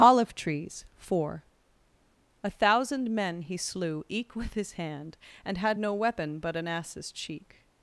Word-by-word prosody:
olive 240 -1 +11
trees 160 +2 -4
four 155 -4 -1 1.0
A 205 - 0
thousand 240 +5 +4
men 190 -6 0
he 175 +3 -6
slew 165 -3 -2
eke 235 +4 -3
with 230 0 -6
his 210 -1 -2
hand, 155 -2 -7 0.3
And 195 -2 -2
had 215 +1 +3
no 210 -1 0
weapon 205 -8 0
but 165 +1 -3
an 165 0 -2
ass's 165 -1 -4
cheek. - - -10
190 Hz, 155 wpm, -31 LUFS, 165-220 Hz, 1.0 s, olive